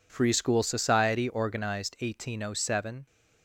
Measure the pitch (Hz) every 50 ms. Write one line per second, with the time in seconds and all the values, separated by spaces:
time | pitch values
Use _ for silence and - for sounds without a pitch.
0 | _ _ - - 127 120 117 - - - 120 117 110 - - 113 - - 113 110
1 | 110 110 113 117 120 123 - 113 113 110 104 110 107 104 101 101 101 - - _
2 | 127 117 107 - - 127 117 110 107 104 101 - - - 113 104 101 110 120 131
3 | 139 _ _ _ _ _ _ _